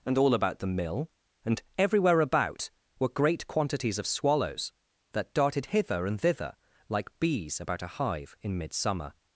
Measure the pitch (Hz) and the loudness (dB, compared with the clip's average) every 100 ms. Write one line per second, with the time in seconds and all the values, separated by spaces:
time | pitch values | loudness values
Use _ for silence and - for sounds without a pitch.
0 | - 131 139 117 98 - 98 92 85 98 | 0 2 4 4 0 -2 -2 -2 -2 -4
1 | 160 _ _ _ 113 113 _ - 190 214 | -6 _ _ _ -2 -2 _ 0 2 4
2 | 180 170 143 151 90 - - _ _ _ | 6 4 4 2 0 -4 -12 _ _ _
3 | 131 - 147 170 - - 147 139 113 101 | -2 2 2 2 -2 -2 0 0 -2 -2
4 | - - 143 147 85 - - _ _ _ | -4 -2 2 2 0 -4 -10 _ _ _
5 | _ 107 - - 143 143 - 214 - 87 | _ -8 -4 0 0 0 -2 -2 0 -2
6 | 92 107 170 160 73 - _ _ _ 104 | 0 0 0 0 -6 -10 _ _ _ -4
7 | - _ 170 131 76 - 87 87 90 - | -4 _ 0 0 -4 -8 -4 -6 -6 -4
8 | 131 80 71 - 104 92 80 - 110 95 | -2 -2 -8 -8 -4 -4 -4 -2 -2 -2
9 | 71 - _ | -6 -12 _